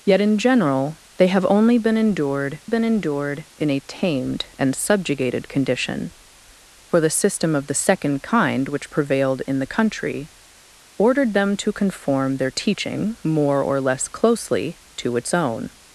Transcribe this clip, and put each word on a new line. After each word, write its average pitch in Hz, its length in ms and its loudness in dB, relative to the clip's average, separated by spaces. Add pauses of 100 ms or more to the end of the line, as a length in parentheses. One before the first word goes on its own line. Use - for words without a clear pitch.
Yet 190 160 4
in 214 160 2
general 156 600 2 (200)
they 185 100 6
have 185 180 2
only 220 320 4
been 220 200 2
endured 151 680 0
been 226 200 -2
endured 151 600 -2 (120)
in 151 120 0
a 139 100 0
tamed 135 640 -4 (120)
and 135 180 0
subjugated 143 720 -2
condition, - 640 -2 (760)
for 175 120 4
the 156 100 2
system 170 460 0
of 139 100 -2
the - 80 -6
second 143 480 0
kind 139 460 0
which 143 240 -8
prevailed 135 560 0
in 135 120 -2
the 135 60 -2
country 156 640 -4 (680)
ordered 254 360 2
them 202 240 2
to - 140 -2
conform 135 680 -2
their 131 140 -2
teaching - 720 -4
more 147 380 2
or 139 200 0
less 131 260 -2
closely 175 680 -2 (180)
to 120 200 -4
its - 180 -2
own. 151 360 -2 (240)